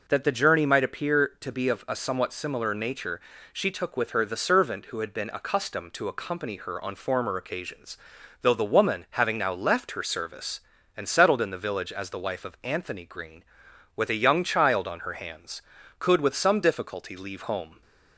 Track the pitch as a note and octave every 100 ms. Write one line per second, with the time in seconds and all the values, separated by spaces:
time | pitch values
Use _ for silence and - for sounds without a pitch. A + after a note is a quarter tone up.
0 | _ C#3+ D3 A#2+ D3+ D#3+ D3 C#3 C3 -
1 | D3 D3 C#3+ _ C#3 B2 B2+ A#2 - A2+
2 | - C3 A#2+ - D#3 C3 A2 G#2 A2+ -
3 | F2+ E2+ - - - - G3 F#3+ F3 -
4 | A#2 A#2 G#2 A2 - F#3 D3 G2 - A2+
5 | G#2+ G#2+ G#2 G2+ - G3 - F#2+ E2+ -
6 | G2+ - - E3+ C3 G2 - F2 G2 G2
7 | - B2+ A#2 F#2 - F2+ F2+ - - -
8 | - - - - B2+ A#2 G#2 D#3 G3 F#2
9 | - - A2+ A2 F#2+ F2+ A#2+ B3 - -
10 | - F2+ E2 - - - _ _ _ -
11 | G2+ - F3+ B2+ G#2 F#2 G#2 G2 F2 G2
12 | G2 G2+ F#2+ F#2 F#2 - B2 D#3 F3 G2+
13 | E2+ F2+ D#2+ E2 _ - - - _ -
14 | A2 A2 B2 D#3+ F3 F#3 D3 A2 F2 E2+
15 | F2+ F2 F2 D#2+ F2 - _ - - _
16 | - F3 C#3+ - F#3+ G#3 E3+ D3+ - F#2
17 | - F#2 G2 F#2+ - G#2 D#2+ D2+ _ _
18 | _